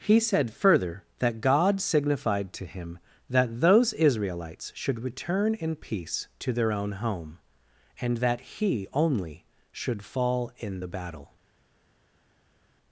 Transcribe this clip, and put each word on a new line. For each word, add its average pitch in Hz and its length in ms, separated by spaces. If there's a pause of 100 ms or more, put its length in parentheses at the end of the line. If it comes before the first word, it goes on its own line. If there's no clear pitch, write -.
He 220 160
said 156 320
further, 101 520 (160)
that 117 220
God 165 380
signified 131 720
to - 120
him, 85 320 (320)
that 123 320
those 202 320
Israelites 98 800
should 117 300
return 196 520
in 160 200
peace - 540 (100)
to 123 140
their 113 180
own 101 220
home, 92 460 (640)
and 120 180
that 120 200
he 131 540
only 107 520 (280)
should 110 320
fall 123 520
in 98 220
the 90 100
battle. 87 440 (1600)